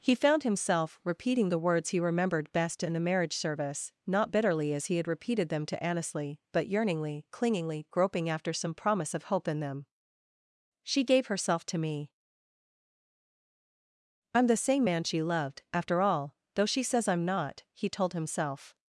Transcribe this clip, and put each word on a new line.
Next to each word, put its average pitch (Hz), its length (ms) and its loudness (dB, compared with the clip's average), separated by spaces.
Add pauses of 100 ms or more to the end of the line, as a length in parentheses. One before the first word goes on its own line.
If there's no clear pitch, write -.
He 254 120 4
found 294 260 4
himself 180 640 0
repeating 214 460 0
the 170 120 0
words 170 300 2
he 185 80 0
remembered 170 520 0
best 170 300 -2
in 165 120 -2
the 165 140 -2
marriage 175 280 0
service, 147 580 -4 (140)
not 196 240 0
bitterly 165 420 2
as 143 140 -4
he 175 100 0
had 165 100 -2
repeated 175 420 -2
them 151 180 -2
to - 160 -6
Annesley, 160 560 -4 (120)
but 170 160 0
yearningly, 156 640 -2
clingingly, 165 640 -2
groping 180 360 2
after 160 240 -2
some 165 220 -4
promise 190 400 -2
of - 120 -6
hope 185 220 -2
in 156 120 -2
them. 139 260 -6 (960)
"She - 220 0
gave 262 240 4
herself 185 400 0
to 180 100 -4
me. 151 360 -4 (2250)
I'm 240 140 6
the 233 80 6
same 269 280 2
man 170 220 2
she 160 180 0
loved, 160 420 -2 (100)
after 175 260 0
all, 160 340 2 (200)
though 202 100 2
she 254 180 0
says 233 260 0
I'm 175 180 2
not," 175 380 -4 (100)
he 202 160 -2
told 180 240 -2
himself. 156 600 -4 (180)